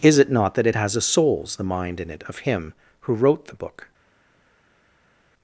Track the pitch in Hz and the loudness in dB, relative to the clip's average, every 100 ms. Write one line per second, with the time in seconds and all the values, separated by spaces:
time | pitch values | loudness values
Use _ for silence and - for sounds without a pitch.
0 | 156 147 139 123 98 - 113 110 104 110 | 6 6 4 4 2 2 0 0 -2 -2
1 | - - 156 87 - - 95 92 90 90 | 0 2 2 0 -6 -8 -4 -4 -4 -8
2 | 82 78 - - 143 104 78 - _ _ | -10 -12 -14 -6 -4 -4 -6 -16 _ _
3 | - 110 131 156 - - 82 - - _ | -6 2 2 0 -6 -14 -14 -14 -20 _
4 | _ _ _ _ _ _ _ _ _ _ | _ _ _ _ _ _ _ _ _ _
5 | _ _ _ _ | _ _ _ _